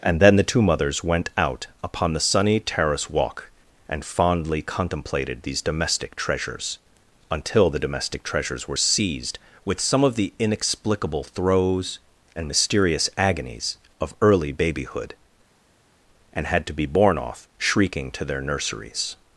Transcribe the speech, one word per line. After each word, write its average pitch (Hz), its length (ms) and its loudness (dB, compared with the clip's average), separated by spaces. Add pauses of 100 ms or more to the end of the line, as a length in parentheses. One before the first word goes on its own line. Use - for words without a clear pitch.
And 87 160 2
then 101 160 10
the 98 80 6
two 123 200 2
mothers 76 400 2
went 85 340 0
out 73 300 -2 (160)
upon 85 300 -2
the 78 60 -2
sunny 104 400 2
terrace 76 500 -2
walk 73 400 -2 (380)
and 76 160 -6
fondly 82 580 0
contemplated 71 800 -4
these 67 180 -6
domestic 78 540 -4
treasures, - 640 -6 (500)
until 82 400 2
the 71 100 -2
domestic 69 440 -6
treasures 71 440 -4
were 69 120 -4
seized 73 640 -2 (260)
with 95 160 -2
some 139 240 4
of 127 100 2
the 101 240 0
inexplicable 101 840 -2
throes 92 760 2 (360)
and 82 120 -6
mysterious 87 680 2
agonies 76 580 -2 (240)
of - 220 -6
early 90 320 4
babyhood, 73 640 -4 (1200)
and 76 140 -4
had 85 180 0
to - 80 -8
be 76 120 0
borne 87 320 4
off 60 280 -10 (140)
shrieking 80 500 0
to - 140 -8
their 69 180 -4
nurseries. 67 760 -6 (180)